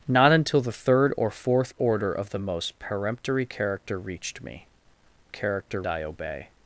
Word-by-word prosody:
Not 130 Hz, +3 st, +8 dB
until 155 Hz, -3 st, +5 dB
the 120 Hz, -2 st, -4 dB
third 130 Hz, +4 st, +4 dB
or 110 Hz, -, +1 dB
fourth 125 Hz, +4 st, 0 dB
order 105 Hz, -4 st, +1 dB
of 100 Hz, +1 st, -5 dB
the 100 Hz, -, -4 dB
most 90 Hz, -4 st, -4 dB
peremptory 120 Hz, +6 st, -2 dB
character 100 Hz, -4 st, -4 dB
reached 90 Hz, -2 st, -8 dB
me, -, -, -14 dB, 0.6 s
character 100 Hz, -1 st, -4 dB
I 80 Hz, -1 st, -3 dB
obey. 75 Hz, +1 st, -8 dB
105 Hz, 155 wpm, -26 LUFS, 100-130 Hz, 0.6 s, Not